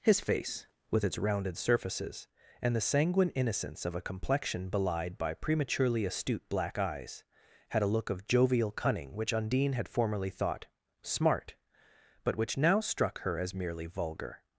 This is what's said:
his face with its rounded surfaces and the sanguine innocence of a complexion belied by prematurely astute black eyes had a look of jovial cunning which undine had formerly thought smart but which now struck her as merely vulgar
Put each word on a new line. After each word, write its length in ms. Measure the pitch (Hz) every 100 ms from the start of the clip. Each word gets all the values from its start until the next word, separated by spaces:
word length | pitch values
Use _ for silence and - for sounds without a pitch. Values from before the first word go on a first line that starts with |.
his 160 | - 202
face 460 | - 90 - - - _ _
with 140 | 110
its 160 | 98 92
rounded 400 | 101 101 95 85
surfaces 680 | - 120 95 - 98 - - _ - -
and 160 | 123
the 60 | 117
sanguine 480 | - 143 165 180 180
innocence 560 | - 123 - - 78
of 80 | -
a 80 | 85
complexion 680 | - 92 - 139 - 90 92
belied 480 | 101 95 85 87 -
by 180 | 80
prematurely 720 | 82 - 156 139 - 131 117
astute 420 | 98 - - 110 _
black 300 | 98 87 -
eyes 440 | 95 73 62 - _ _ _ _ _
had 140 | 113
a 100 | 101
look 160 | 110 -
of 180 | 92 -
jovial 440 | 123 127 123 107
cunning 440 | - - 101 67
which 180 | 98 110
undine 400 | 113 110 131 139
had 140 | 127 95
formerly 440 | - 110 104 95
thought 340 | - 92 87 - _ _ _
smart 520 | - - 156 113 - - _ _ _ _ _ _
but 140 | - 92
which 200 | 113 135
now 220 | 156 202
struck 400 | - - 104 -
her 180 | 95 85
as 160 | 92
merely 340 | 95 90 82 82
vulgar 540 | 87 82 80 62 - _